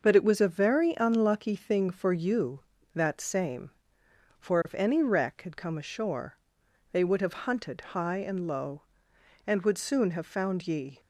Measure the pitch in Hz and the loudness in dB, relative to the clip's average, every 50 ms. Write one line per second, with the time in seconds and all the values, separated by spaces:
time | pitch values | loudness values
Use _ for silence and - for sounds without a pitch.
0 | - 214 202 196 185 214 208 - 208 185 160 - 196 214 262 302 339 339 - - | 4 8 6 8 6 6 4 4 2 2 2 2 2 2 4 4 2 0 2 0
1 | 233 233 226 226 214 208 214 208 - 220 208 - - - 214 196 190 180 180 - | 0 2 2 4 4 2 2 0 -2 -6 -6 -6 -2 0 0 2 2 0 -4 -2
2 | - 185 185 165 165 185 226 240 160 123 135 139 _ _ _ _ _ _ _ 165 | -2 0 0 0 0 0 0 0 -2 -4 -6 -12 _ _ _ _ _ _ _ 0
3 | 160 156 - - - - - 190 185 151 123 123 139 - _ _ _ _ _ _ | 0 0 -2 -4 -10 -4 -2 -2 -2 -2 -6 -8 -12 -16 _ _ _ _ _ _
4 | _ _ _ _ _ _ _ _ - - 180 170 160 - - - 190 214 285 330 | _ _ _ _ _ _ _ _ -4 0 0 0 0 -2 -2 -2 0 2 2 2
5 | 311 254 202 165 131 123 _ - - 175 156 - - 170 160 156 143 - - - | 2 2 2 2 2 0 _ -10 -14 -14 -12 -10 -8 -8 -6 -8 -8 -10 -8 -6
6 | 220 202 151 123 131 - - _ _ _ _ _ _ _ _ _ _ _ - 180 | -4 -4 -4 -4 -6 -10 -14 _ _ _ _ _ _ _ _ _ _ _ 0 0
7 | 180 175 196 185 196 175 - - - 254 247 233 - - 131 - - - - 185 | 2 2 2 0 0 -2 -4 -4 -4 -2 -2 -2 -4 -8 -12 -12 -12 -8 -6 -4
8 | 175 170 180 196 190 196 196 185 175 165 147 135 135 143 143 147 _ _ _ _ | -2 -2 -4 -4 -4 -4 -4 -4 -4 -2 -4 -4 -4 -6 -8 -12 _ _ _ _
9 | _ _ _ _ _ _ _ _ _ - 208 196 175 208 196 - - - 277 269 | _ _ _ _ _ _ _ _ _ 0 0 2 2 2 0 0 -2 0 2 2
10 | 226 185 165 175 160 - - 196 190 190 190 180 175 175 160 151 131 139 135 - | 2 2 0 -2 -8 -4 -4 -2 -2 0 -2 -2 -2 -2 -4 -4 -4 -8 -14 -16
11 | _ | _